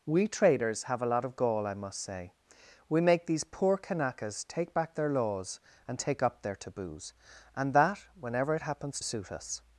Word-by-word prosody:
We 175 +7 +4
traders 115 - +4
have 125 -3 -3
a - - +2
lot 120 +1 +2
of 130 -1 -7
gall, 110 -5 +1
I 100 - -4
must 100 -1 -8
say; 90 -3 -7 0.6
we 160 +2 +4
make 170 0 +6
these 160 -3 0
poor 195 0 +2
Kanakas 130 - -4
take 170 +1 -4
back 165 -1 0
their 150 -2 0
laws, 105 -8 -1 0.3
and 125 +1 -7
take 140 -2 -1
up 120 - +1
their 100 -1 -4
taboos, 90 -5 -10 0.4
and 135 +1 -2
that, 165 +8 +5
whenever 130 +3 0
it 160 - -4
happens 145 -2 -5
suit 105 -6 -4
us. - - -6
130 Hz, 190 wpm, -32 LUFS, 105-155 Hz, 0.6 s, make